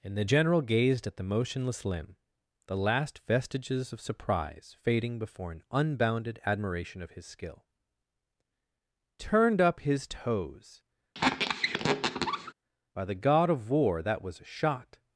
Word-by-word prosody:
And 100 +1 -9
the 105 - 0
general 160 +9 +5
gazed 120 -1 +2
at 105 - -8
the - - -8
motionless 125 +5 -2
limb, 90 -5 -5 0.5
the 95 - -4
last 115 +9 0
vestiges 130 +2 -2
of 115 - -10
surprise - - -4
fading 120 0 0
before 95 -5 -9
an 80 +1 -15
unbounded 115 -5 0
admiration 95 -3 -3
of 85 - -12
his - - -17
skill. - - -14 1.5
"Turned 220 -1 +4
up 175 -1 +5
his 140 -2 0
toes! 110 -8 -6 2.1
By 95 - -5
the 100 - -4
god 150 - +5
of 125 -10 0
war 140 - +3
that 110 +1 -1
was 95 -2 -11
a - - -22
shot!" 145 -6 -3
115 Hz, 135 wpm, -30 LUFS, 100-140 Hz, 2.1 s, general